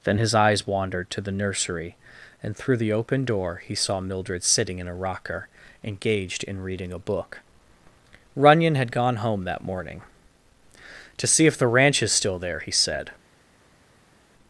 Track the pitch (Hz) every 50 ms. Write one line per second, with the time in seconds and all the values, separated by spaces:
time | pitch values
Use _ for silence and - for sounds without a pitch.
0 | _ 101 104 104 113 107 113 107 107 107 104 98 - - 98 98 95 92 92 90
1 | 90 _ - - 101 101 98 98 104 101 92 - - - 90 82 80 87 - _
2 | - - - - - - - _ - 107 104 - - - 131 113 113 107 107 107
3 | 113 - 135 135 131 123 113 98 92 87 85 - - - 107 - - - 101 95
4 | 92 95 95 92 92 95 92 90 - - - - 110 95 92 90 90 90 87 92
5 | 92 92 92 - _ - 87 85 - - _ - - - - _ - 110 101 95
6 | - 113 107 101 95 90 - - - - 101 95 92 95 92 90 95 90 90 87
7 | - - 101 87 - - - - _ _ _ - _ _ - _ _ - _ _
8 | _ _ - - _ _ - 139 139 147 151 165 165 165 156 135 127 117 - 127
9 | 120 123 123 101 110 117 107 98 90 90 - - - 92 92 90 82 73 - 87
10 | - - _ _ _ _ _ _ _ _ _ _ _ - - - - - - -
11 | - - - - - 120 - - 160 156 - - 135 120 113 127 135 143 135 -
12 | 117 101 - - - 104 92 87 90 87 80 78 - - - - - - 78 69
13 | 69 - - - _ _ _ _ _ _ _ _ _ _ _ _ _ _ _ _
14 | _ _ _ _ _ _ _ _ _